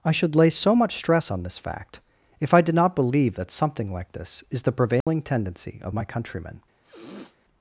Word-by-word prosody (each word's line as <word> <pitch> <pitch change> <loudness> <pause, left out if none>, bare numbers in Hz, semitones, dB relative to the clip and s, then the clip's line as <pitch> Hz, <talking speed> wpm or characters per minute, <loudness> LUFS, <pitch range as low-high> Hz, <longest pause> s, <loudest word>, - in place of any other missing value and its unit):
I 160 - +1
should 160 0 0
lay 160 +1 +7
so 200 +7 +4
much 235 -5 +3
stress 165 -1 +2
on 95 -3 -6
this 90 0 -4
fact, - - -12 0.4
if 150 -1 -4
I 175 - +10
did 165 -1 -1
not 180 +2 +3
believe 135 -2 +1
that 90 0 -8
something 130 - -2
like 90 0 -11
this - - -8
is 125 -3 -4
the 130 - +1
prevailing 125 +7 0
tendency 110 - -5
of 90 +3 -8
my 115 +1 -4
countrymen. 115 +2 -10
140 Hz, 195 wpm, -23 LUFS, 110-165 Hz, 0.4 s, I